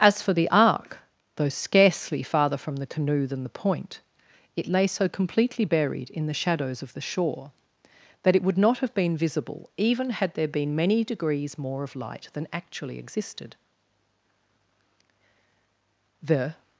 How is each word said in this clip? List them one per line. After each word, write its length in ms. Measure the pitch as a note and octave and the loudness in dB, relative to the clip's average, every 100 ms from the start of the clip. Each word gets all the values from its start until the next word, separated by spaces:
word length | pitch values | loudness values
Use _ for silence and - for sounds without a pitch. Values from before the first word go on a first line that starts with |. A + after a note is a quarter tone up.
As 180 | G#3 G3+ | 6 6
for 140 | - | 0
the 160 | E3+ E3 | 2 4
ark, 480 | G3 A3 - - - _ _ _ | 6 6 4 -6 -20 _ _ _
though 120 | - D3 | -2 -2
scarcely 760 | - - G3 G3 - - C#3 | -2 2 6 6 4 -6 -6
farther 340 | C3 D#3 D3 C#3 | 0 2 2 0
from 200 | - C#3 | -6 -6
the 100 | C#3 | -6
canoe 400 | - C#3+ D3 C3+ | -2 0 0 0
than 180 | C3+ | -4
the 60 | B2+ | -6
point, 520 | - G3+ D3 - - _ _ _ _ _ | -4 -2 -2 -6 -16 _ _ _ _ _
it 140 | - E3 | -8 -2
lay 180 | F#3 G3 | 0 0
so 220 | - F#3 | 0 -2
completely 560 | - F#3 - B3 - | 0 0 2 0 0
buried 480 | G3 D#3+ C#3+ C3+ C3 | 0 2 0 -2 -6
in 160 | - D3+ | -4 -4
the 120 | D3 | -2
shadows 440 | - E3 C3 B2+ | -2 0 -2 -6
of 100 | B2 | -10
the 80 | C3 | -10
shore, 500 | - - E3+ B2+ C#3 _ _ _ _ _ - _ | -6 -2 -2 -4 -12 _ _ _ _ _ -20 _
that 140 | F#3 | 2
it 80 | F3+ | 4
would 160 | F#3 F3+ | 2 4
not 220 | G#3 B3 | 2 2
have 140 | B3+ | -2
been 220 | - F3 D#3+ | 0 0 0
visible 540 | D#3+ D#3 A#2+ - - - | 0 -2 -6 -12 -12 -2
even 320 | A3 A#3+ C4 | 0 0 -4
had 240 | G#3 F#3 | -2 -2
there 140 | - D#3 | -2 -4
been 280 | D3 D3 D3+ | -2 -2 0
many 280 | F3 A3+ | 2 2
degrees 540 | A3 A3+ D#3+ D3 C#3+ - | 0 -2 -2 -2 -4 -8
more 260 | C3+ C3+ | -6 -6
of 120 | C#3 C3 | -6 -8
light 320 | A2+ A#2+ - | -10 -10 -10
than 140 | D3 E3 | -10 -8
actually 460 | E3+ - - C3+ B2 | -10 -10 -12 -10 -10
existed. 580 | B2 - - - C3+ - _ _ _ _ _ _ _ _ _ _ _ _ _ _ _ _ _ _ _ _ _ _ _ _ _ _ | -8 -8 -8 -14 -18 -18 _ _ _ _ _ _ _ _ _ _ _ _ _ _ _ _ _ _ _ _ _ _ _ _ _ _
The 340 | D3 D3 C3 - _ | 0 0 0 -8 _